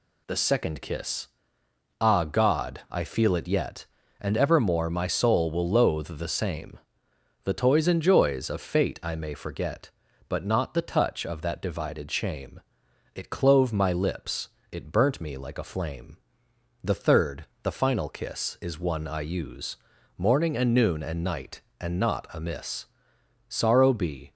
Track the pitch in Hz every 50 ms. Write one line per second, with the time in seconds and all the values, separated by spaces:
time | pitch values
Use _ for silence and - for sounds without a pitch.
0 | _ _ _ _ _ - 85 - - - 135 131 - 82 78 71 - - 82 67
1 | - - - - - _ _ _ _ _ _ _ _ _ _ _ _ _ _ _
2 | 110 110 104 90 82 78 73 110 110 104 82 71 62 67 - - - _ - 87
3 | 85 - - - 113 104 90 85 65 87 95 92 71 - - - - _ _ _
4 | _ _ _ _ - 101 104 107 135 143 165 151 117 92 87 82 82 82 85 87
5 | 90 87 - - - 120 110 87 82 80 76 85 87 87 95 117 123 92 78 78
6 | 78 - 78 73 82 80 - - 113 98 80 76 - - - - _ _ _ _
7 | _ _ _ _ _ _ _ _ _ 98 92 - - 127 139 160 151 170 170 170
8 | 151 180 190 156 87 73 69 65 - - 73 - - - - 156 131 78 - -
9 | - 82 82 80 78 76 73 - - 78 73 - 92 80 69 - - - _ _
10 | _ _ _ _ _ _ 92 82 85 101 110 117 131 - _ 170 165 - - 156
11 | 92 - - - - 90 85 78 85 87 73 - - 90 76 80 78 71 - 76
12 | 76 73 - - - 98 80 71 67 65 - - _ _ _ _ _ _ _ _
13 | _ _ _ 95 95 _ - - - 135 139 135 131 120 110 101 98 92 90 87
14 | 95 90 - - _ - - - - - _ _ _ _ - 85 - 76 - 110
15 | 127 143 - - 82 76 69 65 67 65 67 - - - - 95 87 78 69 62
16 | 57 - - _ _ _ _ _ _ _ _ _ _ _ _ _ - 101 98 -
17 | - 151 143 107 82 73 69 69 - _ _ _ _ 95 - - 131 131 131 101
18 | 78 71 - - - - - - - - - _ - 87 80 80 87 87 80 78
19 | 78 76 78 78 76 78 87 90 76 65 60 - - - - _ _ _ _ _
20 | _ _ _ - 87 104 123 147 165 165 147 117 127 123 117 127 120 95 80 78
21 | 73 69 82 85 85 87 82 71 64 - - - _ _ _ _ - 85 87 90
22 | 113 - 71 - - - - 80 80 85 78 - - - - - - _ _ _
23 | _ _ _ _ _ _ _ _ _ _ - - - 110 117 127 131 135 131 98
24 | 95 78 73 65 67 62 _